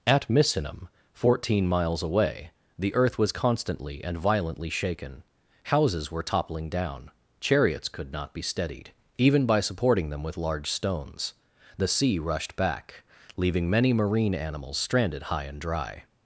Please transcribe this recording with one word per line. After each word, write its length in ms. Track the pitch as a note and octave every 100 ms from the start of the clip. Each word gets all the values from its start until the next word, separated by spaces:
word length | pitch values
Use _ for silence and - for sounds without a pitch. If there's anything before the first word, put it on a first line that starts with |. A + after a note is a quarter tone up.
| -
At 200 | C#3 -
Misenum, 600 | B2 D3+ - D2 E2+ F2+ _ _
fourteen 540 | - A#2+ A#2+ - G#2 F#2
miles 340 | F2+ E2 E2+
away, 480 | E2+ G2 E2+ A1 E2 _ _ -
the 180 | G2
earth 240 | B2 B2+ -
was 120 | G#2
constantly 720 | - B2+ A#2 - F2 C#2+ C#2+
and 140 | E2+ E2+
violently 520 | F#2 G#2+ E2 D#2 D#2+
shaken. 540 | - F#2 E2+ D2 C2 - _ _ _
Houses 460 | - D3 D3 E2+ D2
were 120 | D#2+
toppling 460 | - F#2 - D#2+ D#2+
down. 420 | F2+ F2 C2+ D2+ _ _ _
Chariots 480 | - C#3 A2 D2 -
could 240 | - C#2+
not 220 | D2 C#2
be 80 | -
steadied, 520 | - - E2 C#2 - _ _ -
even 260 | C3 C#3+
by 140 | B2 G#2+
supporting 500 | - F#2 B2 G#2 D#2
them 140 | D2
with 140 | D#2 E2+
large 340 | E2 D#2 D2
stones. 640 | - G2 E2+ C#2 - - _ _ _ - -
The 100 | F#2+
sea 300 | - C#3 F#2
rushed 380 | D#2 D#2 -
back, 480 | - F#2 C2+ - - _ - - -
leaving 320 | F2+ F2 E2+
many 240 | G#2+ C3
marine 400 | A2+ G#2 A2 G#2+
animals 460 | F2 D#2 D2 C2+ -
stranded 440 | - B2+ G#2 C#2+
high 200 | - D#2
and 180 | C#2 D2
dry. 440 | E2 E2 A#1+ G1+ - _